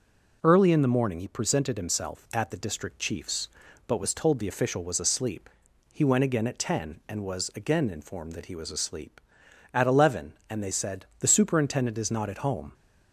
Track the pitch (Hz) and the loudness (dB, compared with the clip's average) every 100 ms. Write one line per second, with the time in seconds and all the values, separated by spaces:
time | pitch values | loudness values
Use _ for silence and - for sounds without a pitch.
0 | _ _ _ _ 160 180 190 160 131 123 | _ _ _ _ 6 8 8 6 6 4
1 | 113 82 - - 107 139 135 107 87 - | 2 -2 -8 -4 0 2 2 -4 -2 -4
2 | 76 82 _ 117 110 95 107 - 95 _ | -4 -10 _ -2 -2 -6 -6 -6 -8 _
3 | - 92 - - - - - - - 113 | -6 -4 -6 -8 -8 -14 -20 -20 -4 -2
4 | 95 - 160 135 101 - 123 98 87 87 | -2 0 0 2 -2 -2 -4 -2 -4 -2
5 | 87 - 123 85 - _ _ _ _ - | -2 -2 -4 -6 -14 _ _ _ _ 0
6 | 147 127 135 123 113 - - 160 78 - | 4 4 2 0 -2 -4 -4 -2 -4 -14
7 | - 104 98 92 - - 104 160 123 78 | -10 -6 -6 -6 -8 -8 -2 0 0 -4
8 | - 92 80 82 - 85 78 - - 82 | -12 -12 -10 -12 -10 -10 -8 -6 -6 -8
9 | 76 - _ _ - - - 123 127 135 | -12 -18 _ _ -20 -20 -6 0 4 6
10 | 147 98 76 - _ 107 101 - 104 95 | 4 2 -10 -18 _ -6 -4 -4 -6 -8
11 | - _ - - 208 165 143 143 123 113 | -14 _ 2 4 4 2 2 0 -2 -2
12 | 104 113 104 98 139 101 71 - _ _ | -4 -2 -4 -4 -4 -4 -8 -18 _ _
13 | _ | _